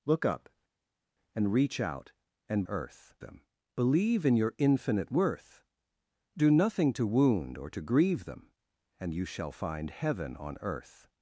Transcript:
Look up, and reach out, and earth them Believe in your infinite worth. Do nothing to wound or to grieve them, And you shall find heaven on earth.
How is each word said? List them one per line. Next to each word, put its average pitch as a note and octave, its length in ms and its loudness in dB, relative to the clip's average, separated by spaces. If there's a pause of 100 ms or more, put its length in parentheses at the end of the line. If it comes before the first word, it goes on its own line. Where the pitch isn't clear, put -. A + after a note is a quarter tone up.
Look D3+ 200 2
up, F2+ 240 -2 (840)
and G#2 180 0
reach C3 280 0
out, D#2 320 -6 (360)
and G#2 180 0
earth - 540 -8
them - 220 -16 (320)
Believe E3 520 0
in B2 100 4
your A2 220 0
infinite B2+ 520 2
worth. D3+ 520 -4 (760)
Do D3+ 140 4
nothing D#3+ 420 4
to A#2 140 -2
wound G2+ 500 2
or C#2 140 -8
to - 100 -6
grieve C3 460 2
them, - 240 -14 (500)
And F2 140 -4
you F2+ 100 -2
shall E2 280 -8
find D#2+ 380 -6
heaven F2+ 460 -6
on D2 240 -10
earth. - 480 -10 (140)